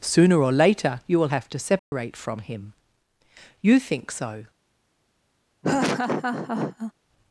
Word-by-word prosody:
Sooner 170 -1 +6
or 130 -1 +2
later, 150 -3 +3
you 170 -1 +2
will 160 -2 +2
have 140 -4 -3
to 145 - -8
separate 140 -8 -3
from 110 -2 -8
him.' 105 -1 -13 0.9
'You 245 +6 +6
think 155 - -6
so.' 110 -4 -9
140 Hz, 105 wpm, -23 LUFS, 115-170 Hz, 0.9 s, Sooner